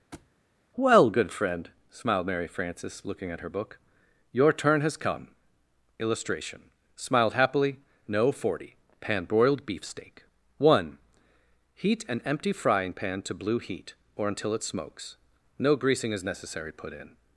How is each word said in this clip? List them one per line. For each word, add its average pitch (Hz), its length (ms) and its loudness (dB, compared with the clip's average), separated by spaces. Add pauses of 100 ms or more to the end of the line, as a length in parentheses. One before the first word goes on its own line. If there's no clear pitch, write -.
(760)
Well! 233 320 8
Good 101 220 4
friend," 87 400 -2 (180)
smiled 95 380 0
Mary 87 220 -2
Frances, - 560 -8
looking 95 260 -8
at 82 80 -8
her 85 100 -10
book, 98 320 -8 (520)
"your 143 240 4
turn 151 260 2
has 147 160 -2
come!" 65 320 -4 (680)
Illustration: 110 720 -6 (260)
Smiled 117 380 2
happily 135 460 2 (260)
NO. 110 260 2
forty. - 440 -4 (220)
PAN 98 260 -2
BROILED 117 420 2
BEEFSTEAK. - 560 -12 (340)
One, 120 400 4 (800)
Heat 220 340 -2
an 120 160 -4
empty 160 280 -2
frying 95 420 0
pan 98 260 -6
to - 140 -8
blue 101 240 -2
heat, - 340 -10 (240)
or 104 120 -2
until 104 260 -4
it 110 80 -6
smokes. - 560 -10 (400)
No 143 180 2
greasing 123 360 0
is 92 120 -4
necessary. 82 480 -8
Put 76 220 -14
in - 220 -18 (200)